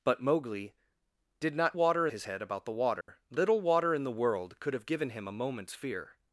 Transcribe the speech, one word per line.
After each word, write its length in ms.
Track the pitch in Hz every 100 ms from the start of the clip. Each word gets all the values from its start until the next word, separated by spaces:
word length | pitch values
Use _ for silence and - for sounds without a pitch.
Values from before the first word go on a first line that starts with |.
But 160 | - 123
Mowgli 540 | 131 160 123 101 104 _ _ _ _ _ _ _
did 160 | 156
not 200 | 147 165
water 340 | 175 165 170 160
his 180 | 113
head 180 | 104 98
about 240 | 101 98
the 80 | -
water; 460 | 110 123 107 - - _
little 300 | 131 190 220
water 340 | 175 165 170
in 100 | 151
the 80 | 135
world 480 | 113 120 101 90 -
could 140 | 147
have 120 | 131 -
given 240 | 160 143
him 160 | 110 98
a 60 |
moment's 420 | 104 131 120 92
fear. 440 | - 135 95 - _ _